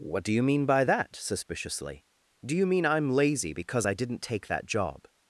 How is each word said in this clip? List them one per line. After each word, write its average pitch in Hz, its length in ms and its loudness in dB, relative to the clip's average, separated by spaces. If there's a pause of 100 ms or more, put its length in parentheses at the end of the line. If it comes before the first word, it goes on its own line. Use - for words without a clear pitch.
"What 85 200 -4
do 107 100 -2
you 113 80 4
mean 139 240 2
by 135 180 4
that?" - 340 0
suspiciously. - 880 -8 (400)
"Do 135 100 -4
you 190 100 4
mean 185 200 2
I'm 151 260 2
lazy 135 420 2
because 101 360 -2
I 101 80 2
didn't 120 260 -4
take - 280 -6
that - 180 -2
job?" 92 420 -4 (220)